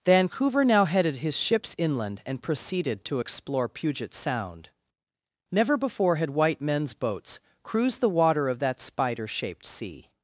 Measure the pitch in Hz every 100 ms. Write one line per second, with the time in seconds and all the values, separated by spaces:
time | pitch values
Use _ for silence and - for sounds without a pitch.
0 | - 185 185 - 269 254 262 208 180 190
1 | 165 135 151 139 - 220 - - 165 135
2 | 104 101 - 135 - 147 - 185 143 104
3 | - 135 - - - 135 120 - 156 135
4 | 113 - 147 123 95 82 82 _ _ _
5 | _ _ _ _ _ 185 220 285 262 -
6 | 185 156 156 143 156 - 147 147 151 -
7 | 120 95 - - _ _ - 220 254 233
8 | 233 165 160 151 139 123 135 127 - -
9 | 127 117 110 - 104 85 - - 101 71
10 | - _